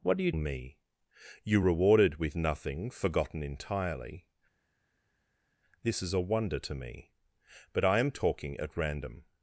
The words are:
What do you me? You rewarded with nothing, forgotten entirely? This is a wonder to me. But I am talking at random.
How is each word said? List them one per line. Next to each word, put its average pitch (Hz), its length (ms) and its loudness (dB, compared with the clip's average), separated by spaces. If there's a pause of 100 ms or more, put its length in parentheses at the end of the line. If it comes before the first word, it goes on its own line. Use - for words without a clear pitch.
What 185 140 4
do 190 60 -2
you 180 100 2
me? 67 460 -4 (640)
You 104 160 4
rewarded 92 580 6
with 80 200 -2
nothing, 80 540 -2
forgotten 80 520 -2
entirely? 71 880 -6 (1500)
This 113 180 -2
is 90 120 -4
a 92 60 2
wonder 92 400 -2
to - 160 -8
me. 62 360 -12 (640)
But 95 120 0
I 95 140 4
am 139 120 2
talking 76 460 -2
at 76 200 -8
random. 73 480 -4 (180)